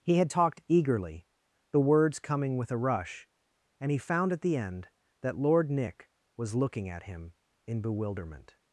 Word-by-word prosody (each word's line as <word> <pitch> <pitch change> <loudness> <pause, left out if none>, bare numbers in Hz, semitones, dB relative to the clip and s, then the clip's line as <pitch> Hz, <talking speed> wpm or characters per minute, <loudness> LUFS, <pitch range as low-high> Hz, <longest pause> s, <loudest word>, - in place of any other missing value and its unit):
He 175 0 +4
had 180 -5 +4
talked 170 -1 +2
eagerly, 115 - +2 0.5
the 145 - +6
words 150 +1 +5
coming 140 -3 -1
with 125 -1 -4
a 120 - -1
rush, 120 -8 -2 0.5
and 140 +1 -2
he 145 - +2
found 175 +7 0
at 175 -3 -3
the 175 -3 +2
end 90 -7 -6 0.3
that 130 - -3
Lord 155 +3 +4
Nick 135 -6 -4 0.3
was 115 -1 -5
looking 120 -6 -1
at 85 0 -11
him 85 -3 -14 0.3
in 115 0 -4
bewilderment. 100 -8 -6
130 Hz, 170 wpm, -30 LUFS, 100-150 Hz, 0.5 s, the